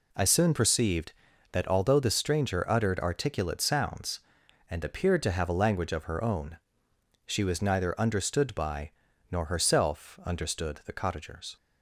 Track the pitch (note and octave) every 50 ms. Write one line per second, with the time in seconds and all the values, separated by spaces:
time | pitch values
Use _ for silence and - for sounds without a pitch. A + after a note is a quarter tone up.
0 | _ _ _ - G2 - - - E3+ E3+ D3 - A#2 - - - A#2+ G#2 F2 E2
1 | D#2+ - - _ _ _ _ _ _ _ - F2+ F2 - F#2 F#2+ G2 B2+ C#3 D3
2 | C3 A2 - - - - D3 D#3 C3+ - - F2 - - G#2+ A#2 A2 F#2+ F#2 F2
3 | - F2 E2+ - - D3 - - F#2+ E2 - - - - D3 D3 A2+ D#2+ - -
4 | - - - - _ _ _ _ _ - _ _ _ _ F2 E2+ D#2+ D2 - -
5 | - F#3+ F#3+ D#3+ - G#2+ F2 F#2 F2 F2 F2 F2+ G2+ A2 G#2+ F2+ E2+ - E2 D#2+
6 | - - E2 E2+ A2+ A#2 G#2 D#2+ D2 D2+ E2+ - _ _ _ _ _ _ _ _
7 | _ _ _ _ _ - - - G2+ F#2 F2 - G#2 G2+ F#2+ F#2+ F2+ F2 - -
8 | A2 A2+ G#2+ G2 - - - C#3+ C#3+ B2 G#2 E2 D#2 D2+ D2 D2 D2 - _ _
9 | _ _ _ _ _ _ F2+ F2 E2 D#2+ F2+ E2+ - - E3 C#3+ F#2+ D2+ D2+ -
10 | - - - - - - F2 D#2+ D#2+ D2 - - E2 D#2 D2 - - - - -
11 | - F#2 E2+ E2+ - - - - - - - _ _ _ _ _